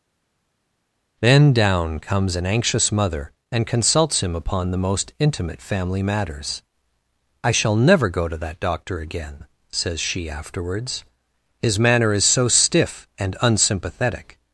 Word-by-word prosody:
Then 140 +5 +7
down 90 -9 +1
comes 95 +3 -3
an 90 +1 -4
anxious 115 +3 +1
mother 85 -8 -3 0.2
and 115 -2 -2
consults 140 +7 +3
him 90 -4 -4
upon 90 +2 -5
the 90 - -4
most 95 0 -3
intimate 145 - -2
family 95 -1 -4
matters. 80 -8 -4 0.8
'I - - +2
shall 105 - +2
never 135 - +5
go 85 -1 -3
to 80 0 -8
that 80 +2 -10
doctor 90 +2 -5
again,' 80 -2 -11 0.3
says 85 -3 -3
she 85 0 -3
afterwards. 90 - -8 0.6
'His 110 -3 +1
manner 120 -2 +4
is 100 -2 +2
so 125 -2 +5
stiff 110 - +4
and 95 -1 -5
unsympathetic.' 105 -5 0
95 Hz, 135 wpm, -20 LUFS, 85-115 Hz, 0.8 s, Then